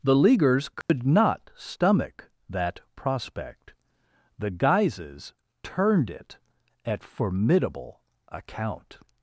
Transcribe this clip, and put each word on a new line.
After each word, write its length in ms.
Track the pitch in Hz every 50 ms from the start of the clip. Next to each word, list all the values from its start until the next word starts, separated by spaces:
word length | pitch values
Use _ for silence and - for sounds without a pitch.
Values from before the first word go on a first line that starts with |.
| -
The 120 | 135 135
Leaguers 520 | 139 151 214 269 208 156 131 127 135 147
could 380 | - _ - - - 160 123 120
not 460 | 131 151 202 226 156 95 - _ - _
stomach 760 | - - - - _ 175 190 208 156 - - _ - - _ _ _ _ -
that 300 | 87 92 87 87 - - _ _ _
prospect. 760 | - - 135 135 127 - - _ 85 71 - - _ _ - _ _ _ _ _ _ _ _ _ _ _ _ _ -
The 100 | 104 104
Guises 840 | 92 87 135 135 170 208 220 156 107 - 82 73 69 73 - - _ _ _ _ _ _
turned 480 | - - - - 190 214 214 180 123 95
it 280 | - - - _ - _ _ _ _ _ _ _ _ _ _
at 200 | 117 107 101 -
formidable 960 | - _ - 117 98 92 95 104 123 165 185 - - 69 69 64 60 - _ _ _ _ _ _ _
account. 680 | - - - - - - 110 110 - - _ _ - - - _ _ _